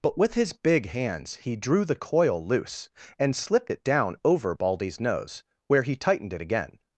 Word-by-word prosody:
But 475 Hz, -2 st, 0 dB
with 225 Hz, +1 st, +3 dB
his 235 Hz, -1 st, +1 dB
big 165 Hz, -7 st, +2 dB
hands 125 Hz, -1 st, -5 dB
he 120 Hz, -2 st, -6 dB
drew 145 Hz, -, +2 dB
the 145 Hz, -5 st, 0 dB
coil 155 Hz, -, +2 dB
loose -, -, -3 dB, 0.3 s
and 140 Hz, -1 st, +2 dB
slipped 230 Hz, -, 0 dB
it -, -, -4 dB
down 140 Hz, +2 st, +2 dB
over 175 Hz, 0 st, +3 dB
Baldy's 95 Hz, -1 st, -2 dB
nose, -, -, -3 dB, 0.2 s
where 140 Hz, -2 st, +5 dB
he 140 Hz, +1 st, -2 dB
tightened 130 Hz, -, 0 dB
it 85 Hz, -, -7 dB
again. 80 Hz, -, -3 dB
140 Hz, 190 wpm, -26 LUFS, 115-185 Hz, 0.3 s, where